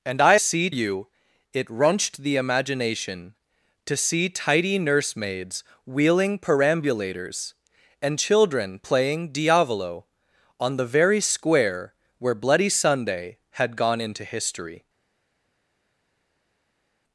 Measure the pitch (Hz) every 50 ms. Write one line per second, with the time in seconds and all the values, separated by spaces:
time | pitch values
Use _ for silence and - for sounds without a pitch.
0 | _ 135 127 131 143 165 196 208 - - - 165 170 185 - 123 110 101 98 95
1 | 101 _ _ _ _ _ _ _ _ _ - 131 123 - 113 113 143 156 185 202
2 | - - - - 135 143 143 131 127 127 123 131 131 135 139 131 120 113 113 -
3 | - - 95 90 87 90 107 _ _ _ _ _ _ _ _ _ _ - 147 135
4 | - - 165 170 180 185 _ - - 151 147 165 175 190 196 196 175 143 143 147
5 | 143 - - 113 107 98 95 92 92 92 - - _ _ _ _ _ 127 131 139
6 | 147 160 170 185 190 196 202 196 - - 151 139 139 151 165 170 147 143 123 104
7 | 98 95 92 90 92 - - - - - _ _ _ _ _ _ _ _ _ _
8 | - 143 151 143 - - 202 214 220 180 139 123 101 95 92 98 - - 147 127
9 | 131 139 151 165 170 160 127 147 156 156 165 175 165 123 113 98 92 87 87 85
10 | _ _ _ _ _ _ _ _ _ _ _ _ 123 127 139 131 127 117 120 151
11 | 170 190 208 214 196 - - - - 156 165 143 117 98 90 90 95 104 _ _
12 | _ _ _ _ 120 123 117 107 113 131 143 170 196 202 - - - 156 143 135
13 | 117 101 95 87 87 90 - _ _ _ _ - 131 120 117 110 120 117 117 117
14 | 113 110 104 - 107 - - 113 - - - - 87 80 85 - _ _ _ _
15 | _ _ _ _ _ _ _ _ _ _ _ _ _ _ _ _ _ _ _ _
16 | _ _ _ _ _ _ _ _ _ _ _ _ _ _ _ _ _ _ _ _
17 | _ _